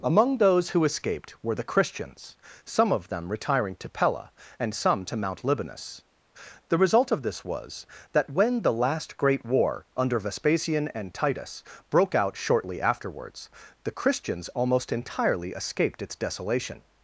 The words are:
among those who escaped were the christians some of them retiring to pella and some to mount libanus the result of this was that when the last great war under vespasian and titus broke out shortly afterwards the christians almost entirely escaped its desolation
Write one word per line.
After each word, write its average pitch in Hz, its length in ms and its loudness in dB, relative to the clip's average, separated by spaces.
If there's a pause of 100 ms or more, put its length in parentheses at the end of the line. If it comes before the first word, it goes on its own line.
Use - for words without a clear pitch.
among 226 360 4
those 185 320 4
who 175 120 4
escaped - 600 -2
were 113 100 0
the 117 100 -4
christians - 720 -2 (300)
some 220 260 2
of 101 180 -2
them 87 200 -4
retiring 110 460 0
to - 140 -12
pella - 420 0 (260)
and 110 160 -2
some 135 320 0
to - 140 -6
mount 95 260 -4
libanus 110 600 -4 (680)
the 165 80 2
result 214 340 4
of 156 100 0
this 110 220 -6
was 67 420 -8 (280)
that - 160 2
when 220 320 2
the 147 100 4
last 127 460 -2
great 139 260 2
war 110 420 0 (120)
under 123 200 0
vespasian 147 760 0
and 98 200 -8
titus - 500 -4 (260)
broke 180 260 4
out 101 220 2
shortly 95 420 0
afterwards 78 680 -4 (340)
the - 80 -2
christians 98 640 -2
almost 127 380 0
entirely 117 580 -2
escaped - 500 -4
its - 140 -8
desolation 107 680 -4 (180)